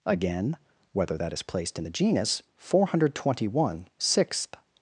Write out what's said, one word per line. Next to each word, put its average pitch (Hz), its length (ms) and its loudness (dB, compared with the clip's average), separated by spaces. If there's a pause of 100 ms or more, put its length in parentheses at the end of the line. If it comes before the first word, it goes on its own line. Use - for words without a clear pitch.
Again, 92 520 0 (360)
whether 87 240 0
that 82 180 -4
is 85 100 -8
placed - 340 -6
in 82 80 -6
the 82 60 -6
genus 127 540 0 (120)
four 190 300 2
hundred 156 300 2
twenty 131 480 0
one 90 240 -4 (100)
sixth. - 580 0 (260)